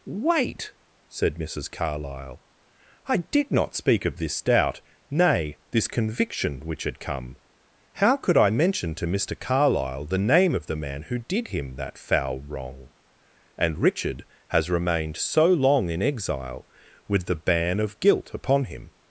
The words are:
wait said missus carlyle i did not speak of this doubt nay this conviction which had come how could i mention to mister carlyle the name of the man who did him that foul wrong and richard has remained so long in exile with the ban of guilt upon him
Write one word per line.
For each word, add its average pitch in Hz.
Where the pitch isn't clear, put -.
wait 269
said 80
missus 76
carlyle 69
i 254
did 285
not -
speak 120
of 80
this -
doubt 95
nay 135
this -
conviction 107
which 78
had 71
come 64
how 254
could 185
i 110
mention 113
to -
mister 87
carlyle 78
the 87
name 139
of 82
the 80
man 73
who 123
did 202
him 69
that 67
foul 67
wrong 65
and 82
richard 82
has 82
remained 85
so -
long 135
in 82
exile 76
with 98
the 90
ban 85
of 107
guilt -
upon 139
him 73